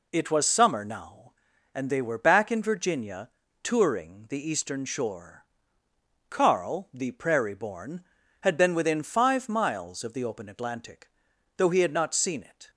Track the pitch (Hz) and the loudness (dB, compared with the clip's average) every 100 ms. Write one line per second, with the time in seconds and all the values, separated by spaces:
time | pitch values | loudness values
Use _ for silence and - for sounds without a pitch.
0 | _ 165 156 156 143 - 226 113 104 107 | _ -4 0 0 2 4 4 4 -8 -12
1 | 82 - - _ _ _ _ 135 135 139 | -14 -20 -20 _ _ _ _ -8 -2 -2
2 | 117 113 160 190 214 226 208 208 180 151 | -2 2 6 6 4 -2 -2 -2 -2 -2
3 | 107 92 113 _ _ _ - 240 180 104 | -6 -10 -12 _ _ _ -2 4 4 2
4 | 80 98 110 143 151 151 - 139 131 - | -6 -18 -10 -8 -4 -4 -4 -6 -6 -4
5 | 117 90 82 85 _ _ _ _ _ _ | -4 -4 -16 -20 _ _ _ _ _ _
6 | _ _ _ - 269 107 92 165 - 127 | _ _ _ 4 4 4 0 -8 -8 -8
7 | 127 - 165 151 107 101 110 90 104 180 | -8 -4 0 2 2 -4 -10 -10 -12 -14
8 | _ _ _ _ 196 151 180 165 160 156 | _ _ _ _ -2 4 2 4 0 -2
9 | 147 226 262 262 247 220 185 104 87 92 | -2 2 2 0 -2 -2 -2 -2 -8 -10
10 | 117 127 120 107 101 101 120 117 - 82 | -8 -6 -6 -8 -14 -8 -8 -8 -12 -20
11 | - _ _ _ _ - 185 180 175 156 | -20 _ _ _ _ 0 4 4 2 2
12 | 156 - 196 143 - _ - | 0 0 -2 -4 -12 _ -20